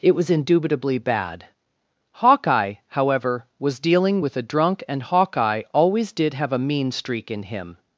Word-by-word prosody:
It 185 - +5
was 175 0 -1
indubitably 150 -4 +1
bad. - - -4 0.7
Hawkeye, 235 - +4
however, 130 -3 -1
was 140 -2 -3
dealing 180 +5 +2
with 140 -4 -4
a 125 - -3
drunk 155 - 0
and 140 -2 -5
Hawkeye 180 - +1
always 190 +7 +2
did 155 -3 -1
have 140 -1 -4
a 130 - +1
mean 135 -1 -2
streak 120 -3 -6
in 105 -3 -7
him. 90 -5 -11
140 Hz, 160 wpm, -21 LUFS, 125-175 Hz, 0.7 s, It